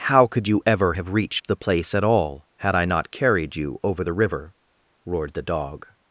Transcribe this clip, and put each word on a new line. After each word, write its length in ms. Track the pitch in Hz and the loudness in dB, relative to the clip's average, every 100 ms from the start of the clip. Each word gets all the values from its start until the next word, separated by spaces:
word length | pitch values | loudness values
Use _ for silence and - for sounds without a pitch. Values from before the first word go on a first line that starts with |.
"How 220 | - 135 123 | 4 6 6
could 200 | 123 101 | 2 2
you 140 | 107 | 2
ever 280 | - 104 95 | 2 2 2
have 220 | 85 87 | 0 -2
reached 340 | 104 101 - - | -2 -2 -6 -4
the 100 | 101 | -4
place 360 | - 87 85 | 0 0 0
at 100 | 101 | 0
all 440 | 104 113 76 69 _ _ | 2 2 0 -6 _ _
had 160 | 98 | -2
I 100 | 92 | 0
not 260 | 87 85 - | 2 0 -4
carried 460 | - 131 98 78 82 | -2 2 2 -2 -4
you 220 | 73 - | -6 -4
over 220 | 101 90 | -4 -2
the 100 | 87 | -4
river?" 400 | 85 107 73 76 _ _ _ _ _ | 0 0 -2 -10 _ _ _ _ _
roared 280 | - 87 76 | -6 -4 -4
the 80 | 76 | -6
dog. 460 | 67 82 71 73 - _ _ | -4 -4 -4 -12 -18 _ _